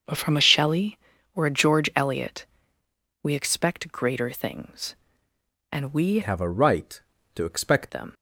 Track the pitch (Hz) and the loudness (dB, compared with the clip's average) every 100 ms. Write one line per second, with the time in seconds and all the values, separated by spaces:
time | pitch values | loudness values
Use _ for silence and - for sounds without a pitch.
0 | - 151 - 147 - - 151 165 208 - | -8 -6 0 2 4 4 4 2 -2 -6
1 | _ _ _ - 156 139 156 156 147 - | _ _ _ -2 0 2 4 4 2 0
2 | 139 131 123 - - _ _ _ _ _ | 0 -2 -6 -10 -20 _ _ _ _ _
3 | _ _ 147 143 - - 170 - 156 - | _ _ -4 -2 -2 0 0 -2 -12 -2
4 | 123 127 120 - - - - - - - | -2 0 -4 -4 -8 -8 -16 -12 -12 -12
5 | _ _ _ _ _ _ _ 147 139 151 | _ _ _ _ _ _ _ -6 -2 0
6 | 180 214 196 90 87 92 143 87 - - | 0 0 -2 -2 -2 2 4 4 -2 -20
7 | _ _ _ - 82 - - 143 - - | _ _ _ -6 -6 -6 0 0 0 -12
8 | - - | -12 -16